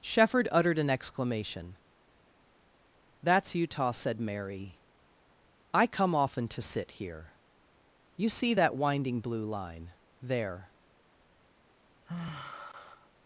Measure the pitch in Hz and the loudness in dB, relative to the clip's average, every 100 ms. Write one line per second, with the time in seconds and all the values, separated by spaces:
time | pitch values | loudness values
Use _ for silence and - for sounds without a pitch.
0 | - - 220 247 196 170 170 156 147 131 | 2 6 6 6 4 4 4 2 2 0
1 | - - 123 113 104 95 87 95 _ _ | -2 -4 -2 -2 -4 -8 -12 -16 _ _
2 | _ _ _ _ _ _ _ _ _ _ | _ _ _ _ _ _ _ _ _ _
3 | _ _ 156 185 - 175 165 - 127 117 | _ _ 4 4 4 -2 -2 0 -2 0
4 | 127 110 110 101 98 98 98 - _ _ | -4 -2 -4 -4 -6 -8 -12 -16 _ _
5 | _ _ _ _ _ _ _ 175 226 - | _ _ _ _ _ _ _ 2 2 4
6 | 190 156 139 - 117 - - 117 90 - | 2 4 2 0 -6 -6 -6 -6 -8 -10
7 | 95 80 82 _ _ _ _ _ _ _ | -10 -10 -16 _ _ _ _ _ _ _
8 | _ - 220 - 240 202 156 127 143 143 | _ -4 -4 0 0 4 4 4 0 2
9 | 131 120 117 113 107 104 90 82 85 - | 0 -2 -4 -4 -4 -6 -6 -12 -16 -18
10 | _ _ 127 123 104 90 95 _ _ _ | _ _ -4 -2 -2 -8 -14 _ _ _
11 | _ _ _ _ _ _ _ _ _ _ | _ _ _ _ _ _ _ _ _ _
12 | - 170 165 147 - - - - - - | -12 -10 -10 -10 -12 -14 -16 -18 -20 -20
13 | _ _ | _ _